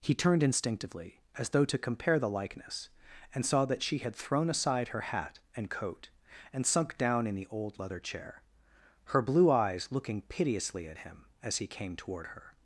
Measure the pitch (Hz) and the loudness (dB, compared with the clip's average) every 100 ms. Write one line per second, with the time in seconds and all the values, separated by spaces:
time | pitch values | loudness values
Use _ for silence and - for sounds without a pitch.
0 | - 143 175 175 143 - 123 110 - 87 | 0 2 4 6 4 2 -2 -4 -6 -10
1 | 85 - _ - 120 143 143 131 - 117 | -12 -16 _ -8 0 2 2 0 -2 -2
2 | - 160 113 101 98 - - - - - | 2 2 2 -2 -4 -10 -12 -12 -12 -20
3 | - - - 135 120 139 135 127 - 143 | -20 -20 -10 -4 2 2 2 0 -2 -2
4 | 123 107 - 143 165 156 151 127 120 113 | -4 -6 0 2 2 0 0 0 -2 -6
5 | - 98 76 - _ - 101 - 101 78 | -4 -4 -4 -12 _ -8 -6 -4 -6 -8
6 | - _ _ - - 135 127 170 160 - | -18 _ _ -20 -10 -4 2 2 0 0
7 | 123 120 113 98 95 110 107 - 95 92 | 2 2 2 -2 -6 -6 -6 -6 -8 -6
8 | - 87 71 - _ _ _ - - _ | -8 -10 -12 -18 _ _ _ -20 -20 _
9 | - 135 120 151 180 127 101 90 - 135 | 0 2 4 6 8 8 4 0 -4 -4
10 | - 104 - - 156 101 - 92 80 78 | -2 -4 -4 0 2 2 -2 -6 -10 -12
11 | 82 80 - _ 117 - 101 - 98 87 | -16 -18 -20 _ -6 -4 -4 -6 -8 -6
12 | - 90 80 - - _ | -8 -8 -8 -14 -18 _